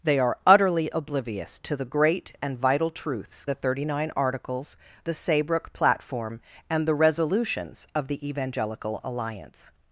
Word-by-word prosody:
They 150 Hz, -3 st, +3 dB
are 125 Hz, -2 st, +1 dB
utterly 185 Hz, -5 st, +7 dB
oblivious 135 Hz, -10 st, -3 dB
to 150 Hz, -, -3 dB
the 135 Hz, -1 st, -5 dB
great 155 Hz, +7 st, +2 dB
and 140 Hz, -3 st, -4 dB
vital 135 Hz, +6 st, +2 dB
truths 145 Hz, -9 st, -3 dB
the 140 Hz, -, -1 dB
Thirty 135 Hz, +2 st, -2 dB
nine 150 Hz, +1 st, -2 dB
articles, 130 Hz, 0 st, -2 dB, 0.3 s
the 165 Hz, -, -2 dB
Saybrook 160 Hz, +1 st, +2 dB
platform, 115 Hz, -3 st, 0 dB, 0.3 s
and 160 Hz, -1 st, 0 dB
the 155 Hz, -, +4 dB
resolutions 160 Hz, +8 st, +1 dB
of 150 Hz, -3 st, -1 dB
the 145 Hz, +1 st, -5 dB
Evangelical 110 Hz, -6 st, -4 dB
Alliance. 115 Hz, -5 st, -6 dB
145 Hz, 145 wpm, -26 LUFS, 130-160 Hz, 0.3 s, utterly